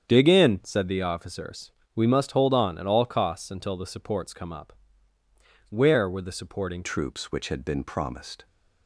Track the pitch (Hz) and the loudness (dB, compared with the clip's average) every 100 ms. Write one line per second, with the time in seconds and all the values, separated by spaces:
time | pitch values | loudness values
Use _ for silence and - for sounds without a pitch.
0 | - 120 143 190 151 95 - 104 92 95 | 6 6 8 6 6 4 -2 -4 -2 -2
1 | 90 85 90 - - - - _ _ - | -2 -4 -8 -12 -14 -14 -20 _ _ 0
2 | 113 131 135 139 135 131 101 82 95 110 | 2 2 2 0 4 4 2 -2 2 2
3 | 120 117 92 80 - 95 101 92 92 - | 2 0 -2 -4 -12 -10 -8 -8 -8 -12
4 | - 101 85 - 87 78 - - _ _ | -6 -6 -6 -14 -12 -12 -16 -20 _ _
5 | _ _ _ _ _ _ _ 104 143 143 | _ _ _ _ _ _ _ 2 4 4
6 | 95 95 92 - 90 - 92 87 87 - | 0 -4 -8 -10 -10 -8 -6 -6 -6 -4
7 | 69 - - 71 - 71 65 71 - - | -4 -6 -8 -6 -4 -6 -4 -4 -4 -6
8 | 69 64 - - _ _ _ _ | -6 -8 -14 -20 _ _ _ _